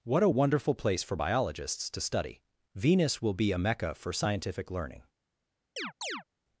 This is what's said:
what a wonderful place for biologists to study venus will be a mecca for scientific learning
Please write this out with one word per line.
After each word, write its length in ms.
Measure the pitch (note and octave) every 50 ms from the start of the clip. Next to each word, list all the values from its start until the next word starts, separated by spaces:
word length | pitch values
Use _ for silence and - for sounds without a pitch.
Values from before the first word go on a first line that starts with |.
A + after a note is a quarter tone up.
| _
what 200 | A#2 B2+ E3+ G#3+
a 60 |
wonderful 480 | G3 A2 B2 C#3 C#3+ D3 C#3+ - - B2+
place 280 | - - A2 F#2+ F2 -
for 140 | - G2+
biologists 720 | D#2 D2 E2 G#2+ C3 A#2 E2+ D2+ - C#2+ - - - - -
to 120 | - -
study 420 | - - - G2+ D#2+ B1+ - _ _ _ _ _ _ _ _
venus 480 | G2 G2 D3+ F#3 F#3+ E3 C3+ - -
will 100 | A#2+ A2
be 180 | F#2+ F2+ A2 G2+
a 60 | F#2
mecca 380 | F2 F2+ G#2+ A#2 - - E2 -
for 180 | - - F2
scientific 560 | F2 - - G#2 G#2 F#2+ - G2+ F2+ - - -
learning 340 | F2+ F2+ D#2+ C2 - C2+ - _ _ _ _ _ _ _ _ _ _ _ _ _ _ - C6+ - - _ - - - - - _ _ _ _ _ _ _